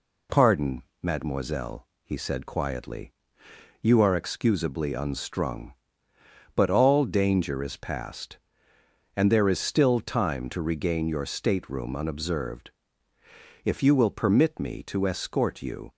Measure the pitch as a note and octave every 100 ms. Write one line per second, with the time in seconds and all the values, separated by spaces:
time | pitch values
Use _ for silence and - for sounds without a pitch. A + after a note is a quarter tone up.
0 | _ _ _ - B2 E2+ C#2+ B1 - _
1 | F2 D2+ D2 C2+ C2 C#2+ A#1 A#1 _ _
2 | _ C#2+ - C2 - E2 C#2+ B1+ A#1+ A1
3 | G#1 _ _ _ - - - _ A2 A#2
4 | G#2 F2+ - - A#2 F#2+ D#2+ C#2 D2+ B1+
5 | C#2+ C2+ - - D2 A1+ A1+ - _ _
6 | _ _ _ - _ - F#2 G2+ C3 C#3+
7 | A#2+ G2 G2 F#2+ D#2+ C2+ C#2+ - - C#2
8 | A1 - - - _ _ _ _ _ _
9 | _ - G2+ A2 G2+ F#2 - - C3+ B2
10 | - B2+ F#2 C#2 B1+ F2+ D#2+ D#2+ F2 E2
11 | D#2+ D#2 C#2 - A#2+ F#2+ - C2+ A#1+ C#2
12 | D#2 D2 D#2 D#2+ A#1+ A#1 - _ _ _
13 | _ _ _ - - _ G#2+ - C3+ C#3+
14 | A2 - G#2+ G#2+ D#3 - C2 A1 - G2+
15 | F#2+ F#2 - C#3+ A2 - C2 A1 G#1+